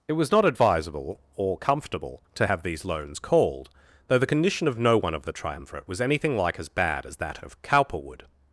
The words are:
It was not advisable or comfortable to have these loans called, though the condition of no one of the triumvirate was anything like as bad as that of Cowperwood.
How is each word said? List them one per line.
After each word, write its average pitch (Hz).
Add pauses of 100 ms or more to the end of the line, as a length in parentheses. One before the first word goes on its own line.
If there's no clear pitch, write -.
It 151
was 160
not 214
advisable 82 (140)
or 95
comfortable 78 (120)
to 110
have 95
these 82
loans 76
called, 85 (380)
though 127
the -
condition 160
of 117
no 117
one 87
of 78
the 82
triumvirate 73
was 90
anything 143
like 87
as 82
bad 78
as -
that -
of -
Cowperwood. 82 (300)